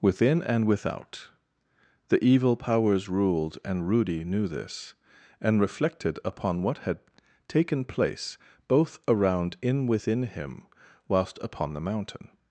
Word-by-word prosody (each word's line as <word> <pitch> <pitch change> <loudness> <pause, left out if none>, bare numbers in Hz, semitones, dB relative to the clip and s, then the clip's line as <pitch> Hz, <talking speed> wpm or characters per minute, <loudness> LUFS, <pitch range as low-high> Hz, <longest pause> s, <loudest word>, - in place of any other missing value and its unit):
Within 115 - +4
and 115 -6 +1
without, 105 -2 -2 0.8
the - - +3
evil 125 -2 +6
powers 105 -4 +2
ruled, 90 -5 0
and 90 -3 -3
Rudy 95 -6 +1
knew 100 +4 -1
this, 80 - -9 0.4
and 110 -1 +3
reflected 100 - -1
upon 90 0 -2
what - - -1
had - - -3 0.5
taken 155 -4 +1
place - - -3 0.3
both 155 +5 +3
around 95 -6 +2
in 130 +2 +1
within 110 +1 +1
him, 70 - -9 0.4
whilst 95 0 +1
upon 75 - -5
the 75 - -7
mountain. 100 +5 -6
105 Hz, 130 wpm, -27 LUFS, 90-120 Hz, 0.8 s, evil